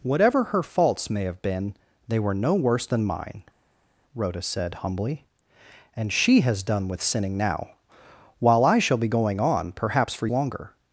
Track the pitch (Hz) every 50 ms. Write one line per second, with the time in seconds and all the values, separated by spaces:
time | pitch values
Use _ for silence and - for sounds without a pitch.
0 | - 123 139 160 202 240 247 277 240 - - 190 160 - - - 175 139 101 -
1 | - - 110 101 98 92 90 - - 98 92 92 98 101 101 _ _ _ _ _
2 | _ - 113 110 104 101 98 95 107 143 190 196 135 120 120 127 - - 123 113
3 | 107 98 82 85 - - - - - - _ _ _ _ _ _ _ _ _ _
4 | _ _ _ 117 107 90 90 90 90 - - 107 87 87 87 - - 95 95 95
5 | 101 123 156 143 _ _ _ _ _ _ _ _ - - - - _ _ _ -
6 | 110 104 - - - - 254 247 135 127 110 95 95 - 107 101 95 92 92 -
7 | - - - 113 101 95 98 98 107 101 78 - - - - _ _ _ _ -
8 | - - - - - - _ _ 120 117 117 117 123 151 214 240 - - 135 113
9 | 113 110 120 117 113 107 98 95 113 156 147 90 82 87 - - - 104 - 139
10 | 123 - - - 120 110 120 131 143 131 104 - - - _ _ _ _